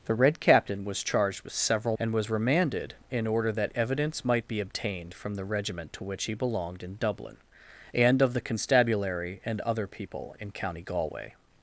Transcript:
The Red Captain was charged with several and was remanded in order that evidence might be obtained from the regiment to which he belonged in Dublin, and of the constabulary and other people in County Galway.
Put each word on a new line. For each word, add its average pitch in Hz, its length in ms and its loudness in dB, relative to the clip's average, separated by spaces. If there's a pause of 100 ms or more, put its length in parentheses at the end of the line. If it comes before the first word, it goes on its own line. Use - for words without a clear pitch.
The 117 100 2
Red 135 240 4
Captain 107 440 4
was 101 200 -6
charged 101 400 0
with - 100 -14
several 110 460 2
and 113 120 2
was 107 200 0
remanded 113 640 0 (160)
in 113 160 0
order 110 260 2
that 104 220 0
evidence 131 500 0
might 120 220 2
be 107 140 -2
obtained 95 520 -6
from 104 240 -6
the 98 80 -4
regiment 98 480 -4
to - 100 -12
which 95 220 -6
he 110 80 -4
belonged 92 500 -2
in 92 140 -8
Dublin, 58 400 -2 (560)
and 123 280 4
of 123 120 4
the 127 80 0
constabulary 101 1000 2
and 110 180 -2
other 110 260 -2
people - 520 -8
in 101 120 -8
County 85 300 -6
Galway. 78 520 -4 (280)